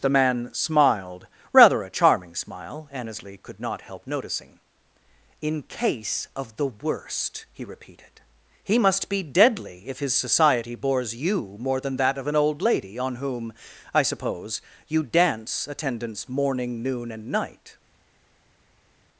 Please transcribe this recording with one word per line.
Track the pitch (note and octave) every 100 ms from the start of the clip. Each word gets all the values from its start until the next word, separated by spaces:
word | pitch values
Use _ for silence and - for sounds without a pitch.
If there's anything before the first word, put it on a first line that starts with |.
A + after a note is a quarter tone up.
The | C#3
man | C#3 C3 B2 A#2+
smiled, | - - D#3 C#3+ G#2+ F#2 F2+ - _ -
rather | C4 A3 B2
a | F#2+
charming | - E3+ A2 F2
smile, | E2+ - F#2 F2 C#3 D3
Annesley | C3+ A2+ G#2+ G2+ G2
could | - G2+
not | A#2 G2+
help | - F#2 -
noticing. | C#3+ G2+ - C#2 D#2+ _ _ _ _ _ _ _ _
"In | D3+ D#3
case | - - A#3 B2 A2+ - - -
of | A#2+ -
the | C#3
worst!" | G#2+ D3+ A2+ - - - - -
he | - A2
repeated. | F#2+ - E2+ - - _ _ _ _
"He | - A#3
must | G3+ F#3 -
be | G3
deadly | D#3+ E3+ A#3+ A3 G2+ F2+ G#2
if | C3
his | C#3 -
society | B2+ - D#3 B2 A#2
bores | A#2 C3+ C3 A#2
you | A#2 D#3+ G3+ G2+ G#2
more | C3 C3
than | C3+ C3
that | C3 C3+
of | C3+
an | D3+
old | D3+ D3
lady | G3+ F#3 G2+ A2
on | C3 A#2+
whom, | C#3 B2 A2+ - - - -
I | D#3
suppose, | C#3 C3 B2+ F2+ G2+ - - - _
you | D#3+
dance | C3+ E3 F3 A2 A2 - -
attendance | C#3+ C#3+ A#2 A2+ G#2 -
morning, | C3+ C#3 B2+ B2 A#2
noon, | B2+ B2 A#2
and | A2 A2
night. | G3+ A#2+ - - - _ _ _ _ _ _ _ _ _ _ _ _ _